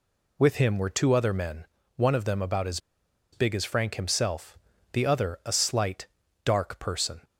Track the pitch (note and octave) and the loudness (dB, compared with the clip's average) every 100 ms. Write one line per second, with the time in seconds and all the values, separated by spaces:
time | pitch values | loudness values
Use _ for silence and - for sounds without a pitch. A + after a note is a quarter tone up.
0 | _ _ _ _ C#3+ - B2 G2+ F#2+ - | _ _ _ _ 2 4 2 2 -2 0
1 | C#3 B2 A#2 F#2+ E2+ D#2 - _ _ - | 2 4 2 -2 -4 -8 -16 _ _ 0
2 | B2 C3+ G#2+ G2 F#2+ G2 F#2 F2 _ _ | 0 2 -2 -2 -2 -2 -2 -6 _ _
3 | _ _ _ _ A#2+ G2+ - A#2 A2+ - | _ _ _ _ 2 2 0 -2 -2 -4
4 | F#2 - A2 D#2+ - - _ _ _ B2 | -4 0 0 -2 -10 -20 _ _ _ -2
5 | B2+ C#3 F#2+ E2+ - - - A#2+ G2+ F#2+ | 0 0 -2 -4 -4 -2 0 0 -2 -4
6 | - _ _ _ - G#2 F2+ - - F2+ | -16 _ _ _ 0 0 0 -8 -6 -4
7 | - E2+ _ | -6 -6 _